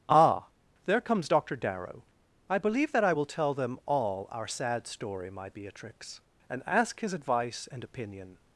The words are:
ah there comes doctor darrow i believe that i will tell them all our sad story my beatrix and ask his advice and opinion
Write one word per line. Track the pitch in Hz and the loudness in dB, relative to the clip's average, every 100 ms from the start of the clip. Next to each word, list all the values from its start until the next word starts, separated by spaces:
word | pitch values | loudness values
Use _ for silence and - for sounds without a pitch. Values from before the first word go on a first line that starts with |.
| - | 8
ah | 151 156 92 - _ _ _ | 8 8 6 -4 _ _ _
there | - 220 | 0 0
comes | - 220 151 | 2 0 4
doctor | 156 - 135 | 2 2 -4
darrow | 107 92 90 - _ _ _ _ _ | -4 -4 -10 -12 _ _ _ _ _
i | 190 | 0
believe | 214 233 302 | 0 0 2
that | 247 | 4
i | 202 | 4
will | 151 147 | 2 0
tell | - 147 | 0 0
them | 139 123 127 | 0 -2 -4
all | - 143 107 95 101 | -2 0 0 -4 -6
our | 117 107 | -8 -8
sad | - 127 120 - | -4 -2 -2 -6
story | - 113 95 90 | -10 -8 -6 -8
my | 95 95 | -10 -12
beatrix | 104 101 - 110 - - - _ _ _ | -12 -14 -14 -18 -16 -18 -18 _ _ _
and | 127 139 | -8 0
ask | 190 226 - | 0 0 -4
his | 220 | -6
advice | 175 - 120 120 - - | -6 0 0 0 -8 -12
and | 127 | -12
opinion | 110 - 107 98 92 92 _ | -10 -10 -10 -10 -16 -20 _